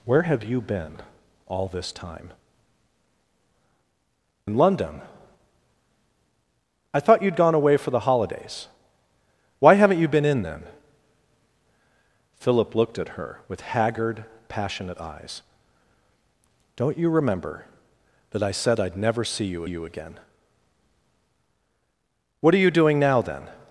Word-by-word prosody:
"Where 155 - +3
have 145 -9 -1
you 125 +4 -4
been 95 -8 -8 0.5
all 95 +1 -5
this 90 -1 -8
time?" - - -16 2.1
"In 105 +2 -6
London." 130 - +2 1.9
"I 140 - +1
thought 225 +7 +6
you'd 195 -1 -1
gone 165 -2 +4
away 145 -1 +5
for 145 +2 -5
the 120 - 0
holidays. 130 -2 -2 0.9
Why - - +10
haven't 200 -3 +5
you 165 - +2
been 150 0 +2
in 140 -6 +1
then?" 80 -5 -11 1.7
Philip 120 -3 0
looked 115 +1 -1
at - - -7
her - - -12
with - - -11
haggard, 115 0 -3 0.2
passionate 100 -4 -8
eyes. 80 -2 -13 1.3
"Don't - - -3
you 170 0 +1
remember 130 - -2 0.7
that 105 - -4
I 100 - -1
said 115 +4 0
I'd 90 -3 -5
never 115 +3 -1
see 115 0 -4
you 90 -4 -7
you 85 -2 -9
again?" 80 - -14 2.2
"What 160 +4 +5
are 190 0 +5
you 180 - +7
doing 155 -3 +4
now 135 -4 +4
then?" 70 -8 -12
115 Hz, 125 wpm, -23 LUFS, 95-150 Hz, 2.2 s, Why